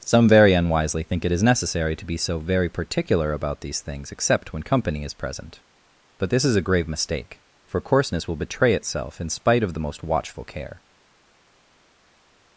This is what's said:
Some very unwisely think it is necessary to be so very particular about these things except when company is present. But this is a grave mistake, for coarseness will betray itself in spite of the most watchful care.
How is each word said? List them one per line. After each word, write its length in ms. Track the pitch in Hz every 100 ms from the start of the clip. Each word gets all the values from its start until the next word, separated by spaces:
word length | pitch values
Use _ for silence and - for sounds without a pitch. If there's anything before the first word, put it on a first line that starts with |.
Some 240 | - 117 113
very 260 | 107 104
unwisely 500 | 90 85 80 78 82
think 200 | 80 87
it 80 | 87
is 120 | 87
necessary 520 | 113 123 85 85 80
to 100 | 80
be 120 | 82 82
so 220 | - 82
very 300 | 78 92 87
particular 640 | - 82 - 165 90 76
about 280 | 73 73 71
these 200 | 73 -
things 300 | - 69 71
except 400 | - - 117 -
when 120 | 78
company 400 | - 131 90 76
is 100 | 71
present. 480 | - 67 67 - - _ _ _ _ _ _
But 120 | 92
this 140 | 123
is 120 | 139
a 60 | 107
grave 260 | 85 92 80
mistake, 540 | 78 - 76 - - _ _
for 140 | _ 90
coarseness 480 | - 135 135 85 -
will 80 |
betray 380 | 78 80 - 127
itself 480 | 90 - 76 64 -
in 80 | 82
spite 340 | - - 120
of 100 | 101
the 60 | 80
most 240 | 76 -
watchful 400 | 80 78 - -
care. 380 | 65 - 69 67 _ _ _ _ _ _ _ _ _ _ _ _ _ _ _ _ _